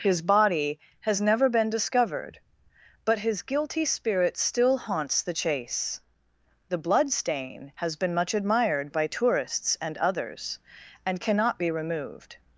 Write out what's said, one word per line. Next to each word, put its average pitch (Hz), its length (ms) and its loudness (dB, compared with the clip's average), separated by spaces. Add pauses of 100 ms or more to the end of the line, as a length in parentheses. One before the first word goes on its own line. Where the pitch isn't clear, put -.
His 180 220 2
body 175 560 4 (220)
has 202 200 0
never 220 260 4
been 226 220 2
discovered, 214 720 0 (640)
but 220 140 4
his 208 240 -2
guilty 302 420 0
spirit 185 500 0
still 254 440 2
haunts 160 420 -2
the 175 120 -4
Chase. - 680 -4 (680)
The 170 120 -2
blood 226 300 2
stain 139 640 -4
has 165 220 -4
been 175 180 -2
much 175 180 0
admired 202 600 0
by 156 160 0
tourists - 720 0
and 160 180 -6
others, 156 600 -4 (440)
and 185 140 -2
cannot 220 400 0
be 170 140 0
removed." 160 640 -6 (220)